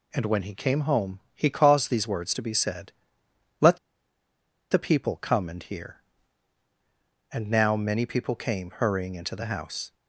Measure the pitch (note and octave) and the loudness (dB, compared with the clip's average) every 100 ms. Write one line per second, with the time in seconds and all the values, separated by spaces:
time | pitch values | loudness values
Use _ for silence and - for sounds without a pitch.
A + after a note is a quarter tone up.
0 | _ - A2 G#2 F#2 G2 C3+ C#3+ C#3+ C3 | _ -4 0 -2 -2 -4 -2 0 2 0
1 | F#2+ F#2+ _ _ D3 - D3 D3 - A#2 | 0 -8 _ _ -2 6 6 6 2 -2
2 | A2 F#2 F2 - A#2 A2 - F2 F#2 _ | -2 -4 -4 -6 -4 -4 -4 -6 -14 _
3 | _ _ _ _ _ _ E3 F3 _ _ | _ _ _ _ _ _ 6 6 _ _
4 | _ _ _ _ _ _ _ F3+ - D3+ | _ _ _ _ _ _ _ -2 2 0
5 | - - - A2+ F2 F2 - F2+ E2+ - | 0 -6 0 0 0 -10 -10 -10 -10 -18
6 | _ _ _ _ _ _ _ _ _ _ | _ _ _ _ _ _ _ _ _ _
7 | _ _ _ B2 G#2 A2+ G#2+ G#2+ G#2 G#2+ | _ _ _ -8 0 2 4 2 -2 -2
8 | A#2+ B2+ - A#2+ - G2 F2 - A2+ G2 | -2 -4 -4 -6 -4 -4 -6 -2 0 0
9 | F#2 F2+ E2 F#2+ A2 F#2+ D#2 - - _ | -4 -8 -10 -8 -6 -6 -8 -12 -14 _